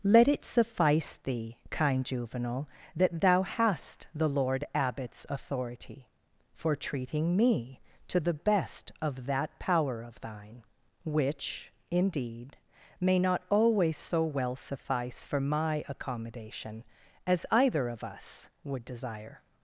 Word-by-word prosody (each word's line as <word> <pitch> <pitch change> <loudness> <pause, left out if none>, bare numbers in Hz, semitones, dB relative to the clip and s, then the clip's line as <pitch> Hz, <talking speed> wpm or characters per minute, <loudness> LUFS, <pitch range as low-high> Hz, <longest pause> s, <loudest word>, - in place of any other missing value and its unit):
Let 230 +4 +9
it 290 - +3
suffice 170 -10 +3
thee, 115 -3 -5
kind 135 -4 +2
juvenal, 125 +2 -3 0.3
that 175 -2 +2
thou 185 -1 +6
hast 210 - 0
the 155 0 +2
Lord 135 -1 +1
Abbot's 130 -3 -2
authority 125 -2 -6 0.5
for 155 -2 0
treating 150 +7 -1
me 185 - +2 0.3
to 180 - +2
the 175 +2 +1
best 200 +5 0
of 135 -5 -3
that 140 +2 -1
power 150 -10 +1
of 120 0 -14
thine, 110 +2 -12 0.4
which, 150 -3 -2 0.2
indeed, 140 -9 -1 0.4
may 185 0 +4
not 180 0 +2
always 205 -6 +4
so 165 -2 +1
well 130 -5 -1
suffice 130 -2 -4
for 145 - -1
my 150 +2 0
accommodation 115 -4 -7 0.4
as 180 -1 +2
either 230 - +4
of 120 -2 -7
us - - -9 0.2
would 135 -4 -5
desire." 115 -3 -9
140 Hz, 125 wpm, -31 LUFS, 125-175 Hz, 0.5 s, Let